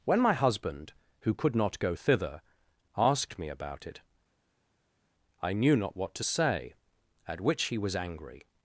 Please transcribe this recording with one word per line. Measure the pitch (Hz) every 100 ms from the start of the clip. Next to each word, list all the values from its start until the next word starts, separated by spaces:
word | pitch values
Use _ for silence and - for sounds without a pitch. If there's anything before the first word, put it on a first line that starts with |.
When | - 208
my | 247
husband, | 143 131 110 - 71 78 - _ _
who | -
could | 110 156
not | 113 104 -
go | 95
thither, | 87 - 120 80 73 _ _ _ _ _ -
asked | 123 139 - -
me | 78
about | 71 71 69 80
it, | - _ _ _ _ _ _ _ _ _ _ _ _ _ _
I | 87
knew | 104 131
not | 135 98 -
what | 95
to | -
say, | - - 156 87 64 _ _ _ _ _ -
at | 85
which | 107 165
he | - 117
was | 101 90
angry. | 90 80 71 64 _ _